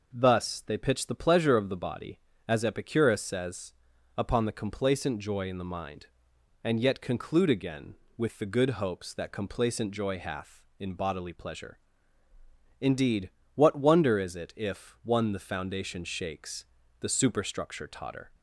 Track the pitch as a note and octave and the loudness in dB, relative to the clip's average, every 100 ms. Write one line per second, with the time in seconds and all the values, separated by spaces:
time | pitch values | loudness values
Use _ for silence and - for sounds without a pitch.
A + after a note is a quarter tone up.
0 | _ B2 B2+ A2+ - - - G#2+ C3+ C3 | _ 4 6 6 2 -10 -6 -2 0 -2
1 | - - - F3 D#3 A#2 G2 F#2+ F2 - | -4 -2 4 6 6 4 4 -6 -6 -8
2 | G2 - _ _ - A2+ A2 G#2 - D#3 | -12 -14 _ _ -2 0 0 -4 -2 4
3 | C#3 G#2 - F#2+ F2+ - - _ _ _ | 4 4 -2 -6 -6 -10 -16 _ _ _
4 | _ - - B2 G#2+ - G#2+ - C3+ C#3 | _ -4 2 2 2 -2 -8 0 2 2
5 | C#3+ A2 G2+ G2 F#2+ F#2 F2+ F2 D2 D2 | 0 -2 -4 -4 -4 -6 -6 -8 -10 -14
6 | - _ _ _ _ _ A#2 A2+ B2+ - | -20 _ _ _ _ _ -2 2 0 0
7 | - A#2 - D#3+ F#3 G#2 F#2 D2+ - - | -4 -4 2 2 4 2 -2 -10 -14 -20
8 | _ - A2+ - G#2+ A#2 C3 A#2 G2 F2 | _ -4 -4 -2 -2 2 2 0 -4 -4
9 | - - E2+ - G2 - A#2+ A#2 G#2+ G2+ | -10 -8 -8 -6 -6 -2 -2 -2 -6 -4
10 | G2 F#2 E2+ D2 - - _ _ G2 F2 | -4 -4 -6 -8 -12 -20 _ _ -8 -2
11 | F#2+ F#2 F2+ E2+ F2 D#2 - - _ _ | -2 -2 -6 -10 -12 -12 -14 -18 _ _
12 | _ _ _ - - - _ _ C3+ C3 | _ _ _ -20 -20 -20 _ _ 0 4
13 | C3 A2 F#2 _ _ - D#3 D3 C#3 E3+ | 2 2 -2 _ _ 6 6 6 6 6
14 | C#3+ G#2 F#2 F2 E2 - G#2+ F#2 - _ | 6 2 0 -6 -12 -6 -6 -6 -12 _
15 | A2 A#2 A2 G2 - F#2+ F#2+ F#2+ F#2+ F#2 | 0 2 2 -2 -4 -6 -4 -6 -6 -8
16 | E2+ - F2 D2+ - - - _ _ _ | -8 -6 -8 -8 -12 -14 -16 _ _ _
17 | - - C3 G#2 F#2 - D#2 - D2+ - | -4 2 2 2 -6 -8 -8 -10 -12 -10
18 | - - - _ | -10 -10 -16 _